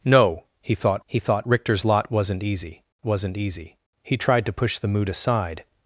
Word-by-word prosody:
No, 130 -11 +5
he - - -2
thought - - 0
he - - -2
thought, 105 +3 -1
Richter's 115 -4 +2
lot 105 +2 +2
wasn't 100 -2 0
easy 90 -5 -4 0.2
wasn't 100 -2 -1
easy. 85 -6 -6 0.3
He 130 - -1
tried 120 -1 +2
to 110 - -3
push 115 +5 -1
the 115 - -4
mood 105 0 -1
aside. 95 -4 +1
105 Hz, 185 wpm, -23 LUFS, 95-115 Hz, 0.3 s, No